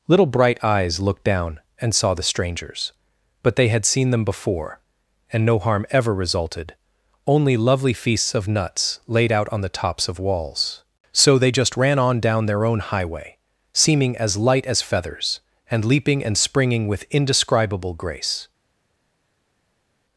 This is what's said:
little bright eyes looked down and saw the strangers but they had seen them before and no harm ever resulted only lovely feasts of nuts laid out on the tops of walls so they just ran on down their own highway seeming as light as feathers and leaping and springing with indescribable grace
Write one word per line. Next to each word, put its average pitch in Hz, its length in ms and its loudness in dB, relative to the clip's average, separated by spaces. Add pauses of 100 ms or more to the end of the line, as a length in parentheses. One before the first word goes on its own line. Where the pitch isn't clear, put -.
little 180 180 6
bright 123 380 2
eyes 95 360 0
looked 98 240 -2
down 87 360 -2 (200)
and 113 140 0
saw 98 200 2
the 87 100 -4
strangers - 680 -6 (520)
but 123 120 2
they 127 120 4
had 110 180 0
seen 131 240 2
them 117 160 0
before 95 540 -4 (520)
and 110 140 0
no 117 140 4
harm 104 320 0
ever 117 240 0
resulted 85 580 -4 (540)
only 143 280 4
lovely 131 380 2
feasts - 400 -2
of 101 140 -2
nuts - 580 -2
laid 117 260 2
out 107 220 0
on 107 80 -2
the 95 80 -4
tops - 380 -4
of 87 100 -8
walls 87 640 -4 (300)
so - 260 4
they 127 140 4
just 120 260 -2
ran 135 220 2
on 127 200 0
down 110 280 0
their 104 180 0
own 113 140 0
highway 85 580 -6 (360)
seeming 135 440 2
as 104 200 -2
light 127 280 2
as 127 160 -2
feathers - 580 -4 (300)
and 110 160 0
leaping 139 400 2
and 110 100 0
springing 120 520 0
with 104 240 -4
indescribable 110 840 0
grace - 540 -8 (1700)